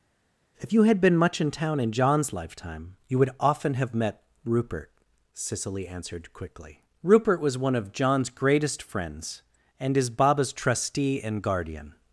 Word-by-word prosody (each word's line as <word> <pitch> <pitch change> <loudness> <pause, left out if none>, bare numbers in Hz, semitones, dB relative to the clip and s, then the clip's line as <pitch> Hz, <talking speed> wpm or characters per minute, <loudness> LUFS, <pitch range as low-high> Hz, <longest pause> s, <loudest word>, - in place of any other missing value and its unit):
"If - - -10
you 220 -1 +6
had 215 -4 +4
been 185 -3 +6
much 175 +1 +2
in 150 - +1
town 155 0 -3
in 115 -2 -1
John's 135 +4 +2
lifetime 85 +1 -12
you 130 - -1
would 135 0 +3
often 150 +1 +1
have 125 -2 -4
met 110 -3 -2 0.2
Rupert," 115 -9 -3 0.4
Cicely 95 -2 -6
answered 85 -1 -12
quickly. - - -17 0.2
"Rupert 210 -1 +5
was 140 -4 -1
one 135 0 0
of 105 -5 -4
John's 130 0 +1
greatest 140 +2 +1
friends, 80 -5 -9 0.4
and 135 +1 -1
is 125 -3 +1
Baba's 135 +2 +3
trustee 135 +2 -1
and 110 -2 -6
guardian. 80 -6 -5
130 Hz, 160 wpm, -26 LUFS, 100-145 Hz, 0.4 s, you